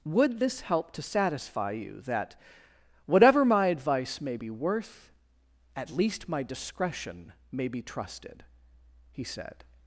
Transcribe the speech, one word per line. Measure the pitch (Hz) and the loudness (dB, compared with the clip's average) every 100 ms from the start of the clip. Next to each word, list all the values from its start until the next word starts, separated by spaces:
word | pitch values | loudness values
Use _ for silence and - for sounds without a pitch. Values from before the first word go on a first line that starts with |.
"Would | 156 175 285 226 | 0 4 4 2
this | 254 - | -2 -2
help | - 165 - | -2 -2 -2
to | - | -12
satisfy | - 208 190 143 - - 101 | -4 0 0 -2 -6 -4 -4
you | 107 101 101 | -4 -8 -10
that, | 120 113 92 - - - - _ _ _ | -4 -4 -4 -12 -20 -20 -20 _ _ _
whatever | - 180 247 277 | 4 10 10 8
my | 254 208 190 | 4 4 4
advice | 156 139 135 127 - | 2 0 0 -2 -6
may | 143 | -6
be | 120 113 | -6 -8
worth, | 110 156 220 - - - _ _ _ _ _ _ | -4 -2 -2 -6 -20 -20 _ _ _ _ _ _
at | - 147 | -12 -6
least | 160 220 - - | 0 0 -2 -6
my | 151 | -6
discretion | 131 131 - - 180 139 101 87 85 - _ | -6 -8 -12 -4 -4 -4 -10 -12 -16 -20 _
may | 131 127 | -6 -4
be | 120 | -6
trusted?" | - - 98 - - - - - - - - - - | -8 -8 -8 -12 -16 -18 -20 -20 -20 -20 -20 -20 -16
he | - | -12
said. | 120 - - - - - | -10 -10 -12 -16 -20 -20